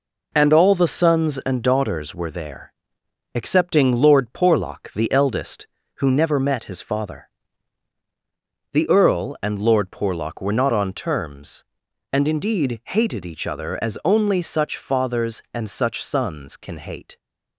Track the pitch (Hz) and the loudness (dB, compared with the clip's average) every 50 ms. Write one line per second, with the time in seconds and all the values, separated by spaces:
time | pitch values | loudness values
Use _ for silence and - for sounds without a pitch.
0 | _ _ _ _ _ _ _ 151 151 147 151 156 180 196 196 165 180 156 - - | _ _ _ _ _ _ _ 2 4 6 6 6 6 4 4 2 2 0 2 2
1 | 180 165 165 165 160 156 139 139 - 131 131 123 113 127 127 135 135 113 90 78 | 2 2 4 2 2 0 -2 -2 -2 -2 -2 0 2 2 2 2 0 0 -2 -4
2 | 76 71 - 87 85 80 76 87 78 76 69 - - - _ _ _ _ _ _ | -6 -8 -6 -6 -6 -4 -4 -6 -8 -8 -10 -14 -18 -20 _ _ _ _ _ _
3 | _ _ _ _ _ _ _ 120 - - - 185 175 _ - 156 135 127 123 120 | _ _ _ _ _ _ _ -6 -6 2 2 2 2 _ 2 4 4 4 4 4
4 | 139 151 147 139 127 - _ - 180 180 170 113 85 69 - - - - - 98 | 6 6 6 6 4 0 _ 0 2 4 4 2 0 -4 -8 -12 -16 -8 -4 -2
5 | 117 - - 135 143 135 104 85 78 - - - - _ _ _ _ _ _ - | -2 2 2 2 2 2 0 -4 -6 -6 -10 -12 -14 _ _ _ _ _ _ -2
6 | 139 135 127 139 160 147 151 139 135 139 139 117 - - 95 - - _ 113 107 | 0 2 2 2 2 0 0 0 0 0 -2 -4 -6 -8 -10 -10 -6 _ -4 -4
7 | 107 - 76 67 - _ _ _ _ _ _ _ _ _ _ _ _ _ _ _ | -4 -8 -10 -16 -18 _ _ _ _ _ _ _ _ _ _ _ _ _ _ _
8 | _ _ _ _ _ _ _ _ _ _ _ _ _ _ - 143 165 - 180 202 | _ _ _ _ _ _ _ _ _ _ _ _ _ _ -2 0 2 4 4 6
9 | 190 143 98 87 92 123 147 - - 104 104 98 104 117 113 107 98 - - - | 6 4 4 2 -2 -6 -6 -6 -4 -4 -2 0 2 4 4 4 2 -2 -4 -2
10 | 104 98 90 82 78 78 - - 95 101 107 117 131 139 120 107 101 95 95 - | -2 -2 0 -2 -4 -6 -8 -6 -4 -2 0 0 0 2 2 0 0 -2 -4 -6
11 | - 170 151 113 85 73 71 71 76 - - - _ _ _ _ _ _ _ _ | -4 -4 -2 -2 -4 -6 -10 -14 -12 -12 -12 -12 _ _ _ _ _ _ _ _
12 | _ _ - 139 143 151 156 151 156 214 226 185 147 123 120 110 _ - - 208 | _ _ -2 0 0 0 -2 -2 -2 -2 -2 0 -2 -2 -4 -8 _ -2 0 0
13 | 240 208 - 101 85 87 82 - - 87 76 71 80 80 92 - - 117 104 - | 0 0 -2 -6 -8 -8 -10 -8 -6 -6 -6 -6 -6 -6 -4 -4 -4 -4 -6 -2
14 | - 160 208 220 214 208 196 180 165 - - 156 151 - - - - - 135 127 | 0 2 2 2 2 2 0 -2 -2 -2 -2 -2 -2 -2 -4 -14 -4 -2 0 0
15 | 131 127 120 117 117 117 113 - _ _ - 117 110 104 - - 127 117 - - | 0 0 0 -2 -2 -2 -4 -8 _ _ -8 -6 -6 -6 -2 -2 -2 -2 -2 -6
16 | - - - 139 127 95 78 73 69 71 - - - - 87 78 - 98 85 - | -8 -2 -2 -2 -2 -2 -6 -8 -12 -12 -14 -14 -12 -12 -12 -10 -10 -10 -10 -12
17 | - - - _ _ _ _ _ _ _ _ | -12 -18 -20 _ _ _ _ _ _ _ _